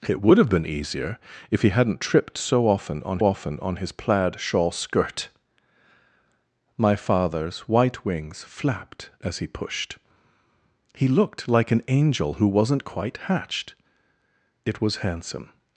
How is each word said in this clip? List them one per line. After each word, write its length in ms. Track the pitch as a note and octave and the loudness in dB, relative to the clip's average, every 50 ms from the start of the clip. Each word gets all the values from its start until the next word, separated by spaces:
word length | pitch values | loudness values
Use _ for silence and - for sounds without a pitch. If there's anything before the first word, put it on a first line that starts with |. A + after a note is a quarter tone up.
| - | 0
It 140 | - F#2+ - | -2 -2 4
would 160 | G2+ G#2+ F#3+ | 6 8 8
have 120 | A3+ G3+ A2+ | 8 8 4
been 160 | F#2+ E2 D#2+ | 4 0 0
easier 540 | E2 D#2 D2 D2 - - C2+ B1+ E2 A#2+ - _ - - - - _ | -2 -4 -6 -6 -6 -6 -6 -6 -6 -8 -10 _ -20 -20 -20 -6 _
if 100 | - - | -2 2
he 80 | - G#2 | 2 4
hadn't 320 | F2 A#2+ B2 A2 F#2+ - | 4 4 2 2 0 -4
tripped 360 | - - - D3+ - - _ | -4 2 2 2 2 2 _
so 300 | - - - C3+ B2 A#2 | -10 -4 0 0 2 4
often 360 | A2 G2 - - - D2+ D2+ - | 4 2 2 -2 -8 -8 -8 -6
on 160 | G2 F#2+ F2+ G#2+ | -6 -2 2 2
often 360 | G2 G2 - - D2+ D2 C2 | 2 2 0 -6 -8 -8 -6
on 160 | - F#2+ F2+ | -6 -6 -6
his 160 | F2 F#2 E2+ | -6 -8 -10
plaid 480 | - - - - G#2+ G2 F#2 F2+ - - | -10 -8 -2 0 2 2 2 0 -2 -4
shawl 320 | - - - F#2+ E2+ E2+ | -6 -2 0 2 0 0
skirt! 580 | - - - - - F#2+ - - - - - - _ _ _ _ _ _ _ _ _ _ _ _ _ _ _ _ _ _ _ _ _ _ _ _ _ _ _ _ _ | -2 -6 -10 -2 0 0 0 0 -6 -12 -12 -12 _ _ _ _ _ _ _ _ _ _ _ _ _ _ _ _ _ _ _ _ _ _ _ _ _ _ _ _ _
My 200 | - A2+ G#2 G#2 | 2 2 4 4
Father's 640 | G2 - - G#2 F#2 F#2 E2+ D#2+ D#2+ D#2 E2+ E2+ - | 2 2 0 2 2 2 0 0 -2 -4 -4 -8 -10
white 420 | - - A2 A#2 B2+ B2+ - - _ | -4 2 4 4 4 2 0 -4 _
wings 400 | G2+ F2+ D#2+ D#2 D#2 - - - | -4 -4 -4 -6 -10 -14 -16 -18
flapped 680 | - - - - C#3+ A2+ F#2 - _ - - - - _ _ | -18 -12 -4 -4 -2 -2 -4 -10 _ -20 -20 -20 -20 _ _
as 160 | - F#2 F2 | -8 -8 -6
he 100 | - F2+ | -6 -8
pushed! 500 | - - - - - - - - _ - _ _ _ _ _ _ _ _ _ _ _ _ _ _ _ _ _ _ _ _ | -8 -6 -10 -10 -8 -8 -8 -8 _ -12 _ _ _ _ _ _ _ _ _ _ _ _ _ _ _ _ _ _ _ _
He 140 | - C3+ | 0 0
looked 400 | C3 C3 F3+ G#3 - - - - | 2 4 2 2 0 -2 -10 -2
like 220 | - A#2 A#2 A2+ - | 2 2 2 4 4
an 140 | A#2+ A2+ - | 0 0 2
angel 460 | - C3 C#3 D3+ D#3 B2+ - E2 D2 D2+ | 0 2 2 2 2 2 0 -2 -4 0
who 140 | D2 G#2 | 2 2
wasn't 360 | G2+ G2 G#2 A2 A#2 C#3+ C#3 - | 4 4 2 2 2 0 -4 -4
quite 340 | - - - F#2 A#2+ - | -8 -8 -6 -6 -6 -8
hatched! 580 | - - - F#3+ C#3+ - - - - - - - _ _ _ _ _ _ _ _ _ _ _ _ _ _ _ _ _ _ | -10 -4 -2 -2 -2 -2 -6 -10 -10 -10 -12 -20 _ _ _ _ _ _ _ _ _ _ _ _ _ _ _ _ _ _
It 160 | - G#2+ - | -6 -4 0
was 160 | A2 G#2+ G#2 | -2 -2 -2
handsome! 540 | - - F#2+ E2+ E2+ - - - - - - _ _ _ _ _ | -2 -4 -4 -4 -4 -8 -10 -12 -12 -12 -14 _ _ _ _ _